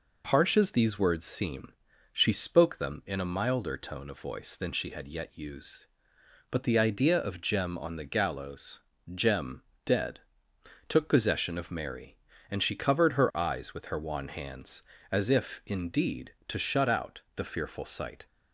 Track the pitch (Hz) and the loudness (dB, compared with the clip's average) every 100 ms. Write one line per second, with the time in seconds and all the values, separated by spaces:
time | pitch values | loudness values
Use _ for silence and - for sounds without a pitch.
0 | _ _ - 135 175 214 196 123 113 98 | _ _ 2 4 6 4 4 4 2 4
1 | 92 85 - - 92 67 - _ _ _ | 2 2 -2 -2 -4 -4 -12 _ _ _
2 | _ - - - - 170 170 - 69 73 | _ 0 2 2 4 6 6 2 -6 -6
3 | - 98 90 92 113 127 85 69 - 69 | -6 -4 -2 -2 0 -2 -2 -6 -8 -8
4 | 69 67 69 50 - - 87 - - - | -10 -10 -8 -8 -8 -6 -4 -4 -6 -8
5 | 69 80 73 - 73 69 - - - _ | -8 -8 -8 -10 -10 -8 -10 -12 -18 _
6 | _ _ _ - _ 131 - 113 110 104 | _ _ _ -20 _ -2 2 4 4 4
7 | 143 175 - 90 - 101 90 85 80 82 | 2 4 0 -4 -2 0 0 -4 -6 -6
8 | 71 110 98 69 69 71 - - _ _ | -2 0 0 0 -8 -10 -12 -14 _ _
9 | - 90 113 98 67 65 _ _ - 120 | -12 2 2 2 -2 -10 _ _ 0 2
10 | 62 - _ _ _ _ - - _ 160 | 2 -8 _ _ _ _ -20 -20 _ 2
11 | - 131 107 80 - 87 85 82 73 64 | 6 4 4 0 0 -4 -4 -6 -6 -8
12 | 65 _ _ - - 101 - 104 - 143 | -14 _ _ -20 -6 -2 0 0 2 4
13 | 165 127 131 - 85 64 67 85 - 80 | 4 6 2 4 0 -2 -6 -10 -6 -6
14 | 78 73 69 - 69 65 - - - - | -2 -4 -4 -8 -8 -10 -8 -10 -10 -20
15 | - 98 101 131 - - - 98 87 147 | -2 0 4 2 2 -14 -6 -4 -2 -2
16 | 120 64 64 _ - 101 - 139 127 101 | -2 -4 -10 _ -8 -4 0 2 2 0
17 | - - _ - - - 76 - 67 - | -2 -14 _ -8 -6 -4 -6 -6 -6 -4
18 | 62 - - _ _ | -6 -10 -20 _ _